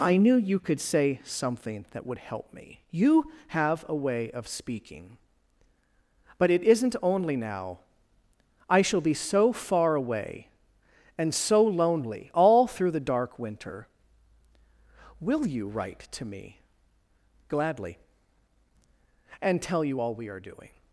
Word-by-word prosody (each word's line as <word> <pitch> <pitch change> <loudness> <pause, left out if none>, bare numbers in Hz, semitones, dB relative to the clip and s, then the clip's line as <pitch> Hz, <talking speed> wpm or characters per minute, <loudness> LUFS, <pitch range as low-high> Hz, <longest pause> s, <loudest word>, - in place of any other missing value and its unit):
"I 180 0 +5
knew 230 +6 +7
you 195 -5 +2
could 160 -6 -2
say 140 -5 +1
something 115 -5 -6
that - - -12
would - - -7
help - - -12
me. - - -21
You 300 - +4 0.2
have 160 0 -1
a 155 - -4
way 125 -6 -3
of 120 -2 -11
speaking. 105 -6 -11 1.2
But 180 - +5
it 175 0 +3
isn't 235 +2 +5
only 180 -5 0
now. 95 -6 -7 0.9
I 185 +2 +6
shall 195 -1 +1
be 160 -1 +1
so 205 - +3
far 175 -7 +1
away, 120 -8 -5 0.7
and 160 -1 -1
so 215 0 +5
lonely, 170 - -1
all 215 +8 +8
through 195 -8 -2
the 150 -4 -3
dark 125 0 -3
winter. 110 -3 -11 1.3
Will 285 +4 -1
you 120 - -4
write 100 -3 -8
to 135 - -9
me?" 100 -3 -15 0.8
"Gladly. 145 - -4 1.4
And 185 -3 0
tell 165 -3 -1
you 135 -3 -3
all 115 -1 -3
we 115 -1 -11
are 95 -1 -11
doing." 90 - -19
155 Hz, 140 wpm, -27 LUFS, 120-190 Hz, 1.4 s, all